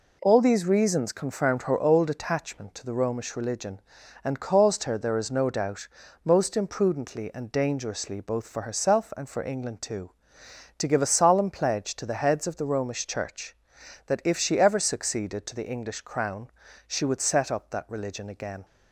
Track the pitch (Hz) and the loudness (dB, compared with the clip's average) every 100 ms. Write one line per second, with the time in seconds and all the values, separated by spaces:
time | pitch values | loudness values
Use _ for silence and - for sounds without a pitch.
0 | _ _ 196 233 247 226 175 196 214 175 | _ _ 6 8 8 4 4 4 4 2
1 | 117 - 139 - 139 127 - 131 151 160 | -2 -6 -8 0 0 2 0 2 6 4
2 | 160 147 - 165 - - 101 - 127 120 | 4 -4 -4 -4 -6 -16 -16 -12 -6 -2
3 | 127 120 - 127 120 123 104 95 _ - | 0 -2 -6 -4 -4 -4 -8 -12 _ -20
4 | - - 139 139 - 190 208 - - 110 | -20 -8 -6 -6 2 4 6 2 -4 -2
5 | 117 113 107 131 131 120 101 101 - - | 0 0 0 0 0 0 -4 -6 -16 -20
6 | - _ 160 175 190 220 196 - 196 147 | -20 _ 4 4 4 -2 -4 0 0 0
7 | 120 - 107 127 117 139 139 139 120 104 | -6 -8 -10 -10 -4 0 0 -2 -4 -8
8 | - 101 - 113 - 117 113 - - 220 | -8 -8 -4 -4 -4 -10 -8 -2 2 2
9 | - - 139 120 - 131 123 110 - 107 | 0 -12 -8 -6 -6 -6 -8 -10 -8 -8
10 | 90 _ _ - - - - _ 147 143 | -8 _ _ -20 -20 -20 -20 _ 2 2
11 | 139 - 170 185 196 - 139 107 - - | 2 4 6 6 2 0 0 0 -4 -10
12 | 110 110 143 151 175 156 143 139 127 117 | -8 0 0 0 -4 -6 -2 -2 -2 -6
13 | - - 92 - - _ _ _ - - | -6 -6 -6 -8 -16 _ _ _ -20 -20
14 | _ 135 170 170 - 175 196 208 - 117 | _ 0 0 0 0 4 4 4 -2 -2
15 | - 117 101 101 - 117 110 120 110 - | -4 -4 -4 -8 -8 -10 -8 -8 -8 -10
16 | - 127 107 98 120 _ - - _ - | -8 -4 -4 -6 -14 _ -20 -20 _ -4
17 | 139 131 - 147 131 113 _ 104 - 113 | -2 0 2 2 0 -4 _ -10 -8 -10
18 | 101 101 101 98 101 98 95 _ _ | -8 -10 -12 -10 -10 -10 -16 _ _